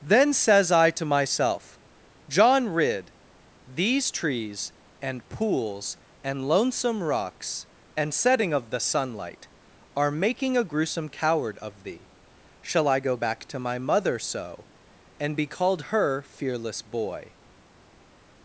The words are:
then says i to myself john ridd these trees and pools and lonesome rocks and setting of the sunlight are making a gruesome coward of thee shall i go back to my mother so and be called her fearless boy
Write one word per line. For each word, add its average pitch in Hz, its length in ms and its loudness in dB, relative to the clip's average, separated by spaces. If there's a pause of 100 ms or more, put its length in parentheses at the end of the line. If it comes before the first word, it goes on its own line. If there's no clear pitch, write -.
then 240 320 4
says 196 380 4
i 165 200 6
to 165 140 -6
myself 139 720 0 (480)
john 233 420 4
ridd 127 440 0 (540)
these 208 420 0
trees 113 640 -4 (280)
and 131 260 -8
pools 117 720 -2 (260)
and 135 240 -4
lonesome 226 560 0
rocks 113 640 -4 (300)
and 147 160 -2
setting 220 400 2
of 120 160 -2
the 120 100 -4
sunlight 113 720 -4 (480)
are 143 140 2
making 240 440 -2
a 240 80 2
gruesome 156 460 -2
coward 151 480 0
of 104 260 -14
thee 90 280 -12 (500)
shall 156 260 2
i 135 140 4
go 131 160 0
back 113 300 -4
to 131 120 -8
my 123 180 -4
mother 147 400 0
so 90 500 -8 (520)
and 147 160 -4
be 147 120 -2
called 180 440 -2
her 147 300 0
fearless 123 600 -6
boy 101 540 -6 (1080)